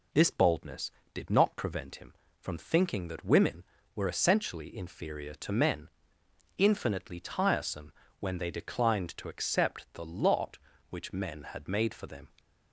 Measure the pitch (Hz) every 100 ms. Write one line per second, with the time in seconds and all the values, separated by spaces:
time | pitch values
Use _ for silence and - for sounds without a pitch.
0 | _ 151 170 - 90 80 73 67 - _
1 | _ - 78 110 165 - 90 80 65 -
2 | - _ _ _ - 85 - 170 185 101
3 | 85 - 90 156 208 90 - _ _ -
4 | 98 - - 208 - 82 78 - 87 -
5 | 78 76 71 76 - 104 151 82 - _
6 | _ _ _ _ _ - 196 202 117 95
7 | - 87 - - 196 98 - 78 76 _
8 | _ _ 98 90 87 82 - - 117 107
9 | 87 - 85 - - - 151 - - -
10 | 82 87 175 180 - - _ _ _ 87
11 | - 95 92 78 71 76 73 101 113 -
12 | - 71 76 _ _ _ _